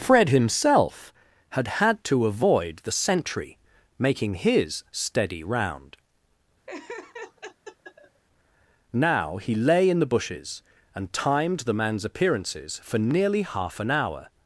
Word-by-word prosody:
Fred 255 Hz, -5 st, +7 dB
himself 135 Hz, -, +3 dB, 0.4 s
had -, -, -2 dB
had 225 Hz, +1 st, +2 dB
to 130 Hz, -4 st, +2 dB
avoid 90 Hz, -6 st, +1 dB
the -, -, -9 dB
sentry, -, -, -1 dB, 0.4 s
making 120 Hz, -5 st, 0 dB
his 85 Hz, -, +1 dB
steady 85 Hz, -4 st, -3 dB
round. 90 Hz, -, -4 dB, 3.0 s
Now -, -, +1 dB
he 115 Hz, -4 st, -4 dB
lay 165 Hz, +11 st, +4 dB
in 175 Hz, -2 st, +3 dB
the 145 Hz, -5 st, 0 dB
bushes 115 Hz, -, -3 dB, 0.3 s
and 95 Hz, -1 st, -10 dB
timed 155 Hz, +5 st, 0 dB
the 120 Hz, -3 st, -2 dB
man's 110 Hz, -1 st, -2 dB
appearances 110 Hz, -, -3 dB
for -, -, -3 dB
nearly 195 Hz, -, +1 dB
half 95 Hz, -, -7 dB
an -, -, -3 dB
hour. -, -, -2 dB
120 Hz, 115 wpm, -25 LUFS, -, 3.0 s, Fred